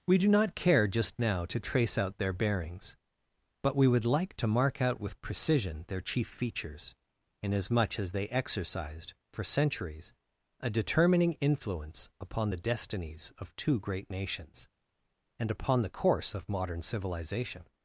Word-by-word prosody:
We 185 +1 +7
do 190 +2 +3
not 210 +1 +5
care 155 -12 +5
just 115 +4 0
now 100 -7 +1
to 95 +7 -3
trace 120 0 +1
out 95 0 -1
their 95 -2 -1
bearings; 90 -3 -3 0.6
but 140 0 0
we 135 -1 +6
would 120 -2 +4
like 150 +10 +1
to 115 - 0
mark 130 +5 +2
out 125 -2 +2
with 100 -1 -8
precision 95 - +2
their 95 -1 -4
chief 115 +5 -1
features, 75 - -6 0.5
inasmuch 105 +2 +2
as 90 -3 -4
they 100 +1 -2
exercised, 85 - -2 0.2
for - - -5
centuries, 90 - 0 0.5
a 125 - -1
determining 170 +10 +4
influence 100 - -2
upon 110 -2 -3
the 90 -3 -4
destinies 85 -9 -3
of - - -13
two 140 -7 +2
great 95 0 -6
nations, 95 0 -5 0.7
and 115 -1 -2
upon 125 +2 +1
the 100 - -5
course - - +2
of - - -8
modern 95 -4 -3
civilization. 90 -1 -3
105 Hz, 155 wpm, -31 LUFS, 90-125 Hz, 0.7 s, We